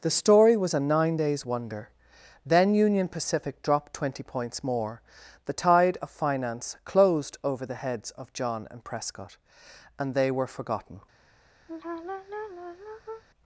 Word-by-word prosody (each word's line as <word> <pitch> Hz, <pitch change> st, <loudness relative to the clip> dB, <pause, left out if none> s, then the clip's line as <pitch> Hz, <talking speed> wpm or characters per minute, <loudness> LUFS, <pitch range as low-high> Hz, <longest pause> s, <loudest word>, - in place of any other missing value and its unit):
The 165 Hz, -, -1 dB
story 215 Hz, +7 st, +7 dB
was 185 Hz, -4 st, -1 dB
a 150 Hz, -, +2 dB
nine 155 Hz, +3 st, +2 dB
days' 145 Hz, -3 st, -1 dB
wonder. 120 Hz, -3 st, -7 dB, 0.6 s
Then 180 Hz, +7 st, +5 dB
Union 205 Hz, -4 st, +3 dB
Pacific 155 Hz, -4 st, -4 dB
dropped 145 Hz, 0 st, 0 dB
twenty 140 Hz, -2 st, -6 dB
points 120 Hz, 0 st, -7 dB
more, 115 Hz, -3 st, -4 dB, 0.4 s
the -, -, -5 dB
tide 175 Hz, +1 st, +4 dB
of -, -, -10 dB
finance 130 Hz, -5 st, -4 dB
closed 185 Hz, -7 st, +3 dB
over 130 Hz, -2 st, -3 dB
the 130 Hz, -, -8 dB
heads 120 Hz, -3 st, -7 dB
of 130 Hz, -2 st, -16 dB
John 115 Hz, -4 st, -5 dB
and 120 Hz, -, -17 dB
Prescott, -, -, -10 dB, 0.6 s
and 135 Hz, -2 st, -4 dB
they 135 Hz, -1 st, +2 dB
were 130 Hz, 0 st, -2 dB
forgotten. -, -, -8 dB
140 Hz, 135 wpm, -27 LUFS, 125-170 Hz, 0.6 s, story